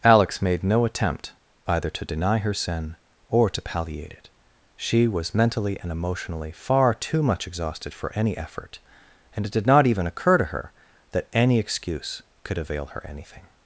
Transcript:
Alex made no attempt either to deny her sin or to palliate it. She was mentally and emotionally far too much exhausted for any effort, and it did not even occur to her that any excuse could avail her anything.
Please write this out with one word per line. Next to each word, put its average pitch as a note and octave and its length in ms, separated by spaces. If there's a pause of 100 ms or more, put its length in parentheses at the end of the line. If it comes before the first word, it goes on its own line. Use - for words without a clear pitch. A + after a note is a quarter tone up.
Alex A2 380
made F2+ 220
no G#2+ 220
attempt - 480 (340)
either E2 240
to - 140
deny F2+ 340
her G#2 140
sin D#2+ 420 (340)
or A2+ 200
to - 120
palliate D#2+ 500
it. - 180 (460)
She A#2 320
was F2+ 280
mentally A2 440
and F2 120
emotionally E2 600
far C3 420
too - 280
much A#2+ 240
exhausted E2+ 480
for - 220
any G#2+ 200
effort, - 440 (560)
and G#2 100
it G#2 60
did G#2+ 160
not C#3 180
even G2 220
occur F3+ 320
to G2+ 60
her - 280 (380)
that F#2 220
any A#2+ 260
excuse - 640 (200)
could F2+ 140
avail D2 300
her - 200
anything. - 360 (220)